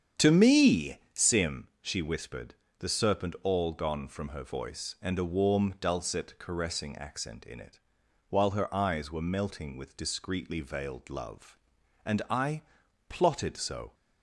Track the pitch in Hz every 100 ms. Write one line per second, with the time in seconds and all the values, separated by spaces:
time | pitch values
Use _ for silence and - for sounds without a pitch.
0 | _ - 156 170 233 294 277 95 71 -
1 | _ - - 110 82 65 57 _ - 98
2 | 78 78 - 65 58 - _ _ 90 -
3 | 110 95 87 - 95 92 82 80 80 73
4 | 69 - 73 71 67 65 58 - - -
5 | 92 92 87 90 98 101 101 90 90 90
6 | - 87 - - - 87 82 - 73 -
7 | 71 - - 57 - 60 - - _ _
8 | _ _ _ 98 101 101 95 95 98 80
9 | 76 80 85 95 101 - 76 64 67 -
10 | 80 - - 92 65 85 71 73 69 64
11 | - 67 57 53 - _ _ _ _ _
12 | - 107 - 120 139 156 _ _ _ _
13 | _ - 160 139 87 - - 62 57 _
14 | _ _